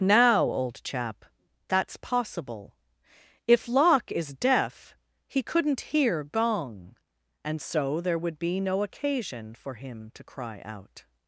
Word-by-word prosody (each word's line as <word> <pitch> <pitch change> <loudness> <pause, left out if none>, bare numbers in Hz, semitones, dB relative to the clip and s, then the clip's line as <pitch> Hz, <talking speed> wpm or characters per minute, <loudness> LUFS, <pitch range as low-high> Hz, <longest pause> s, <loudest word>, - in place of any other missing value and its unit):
Now, 230 +3 +7
old 125 -2 -2
chap, 120 -5 -5 0.4
that's 190 0 0
possible. 170 - -4 0.7
If 240 -1 +6
Locke 275 +3 +5
is 155 -4 -3
deaf, 255 - +1 0.3
he 270 -1 -1
couldn't 300 -4 +1
hear 240 - +2
gong; 145 - -2 0.5
and 155 0 -3
so 150 +1 -1
there 175 -1 0
would 165 -2 -4
be 175 +3 -1
no 195 +1 0
occasion 205 - -4
for 130 +2 -10
him 115 -3 -12
to - - -15
cry 115 -6 -10
out." 105 -2 -13
170 Hz, 135 wpm, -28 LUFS, -, 0.7 s, Now